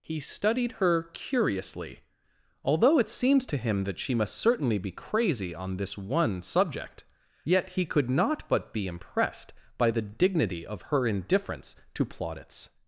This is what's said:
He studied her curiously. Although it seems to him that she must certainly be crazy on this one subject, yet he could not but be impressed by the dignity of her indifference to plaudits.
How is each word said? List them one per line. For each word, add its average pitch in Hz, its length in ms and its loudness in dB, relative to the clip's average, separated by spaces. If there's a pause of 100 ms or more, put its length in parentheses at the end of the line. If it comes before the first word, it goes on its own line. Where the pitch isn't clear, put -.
He 160 180 -4
studied 233 540 -2
her 170 300 2 (100)
curiously. 98 880 -2 (640)
Although 196 360 4
it - 100 2
seems 269 380 4
to 139 100 -2
him 104 280 0
that 95 140 -4
she - 140 -2
must 110 220 2
certainly 139 420 2
be 95 140 -4
crazy 120 640 -2
on 92 220 -4
this 98 200 -2
one 104 440 0
subject, 156 640 -2 (380)
yet - 280 0
he 180 140 0
could 139 240 0
not 196 400 0
but 117 240 0
be 101 140 -2
impressed - 680 -4 (240)
by 117 120 4
the 117 140 2
dignity 107 680 0
of 104 160 -8
her 131 240 0
indifference 101 680 -2 (180)
to - 120 0
plaudits. - 680 -6 (160)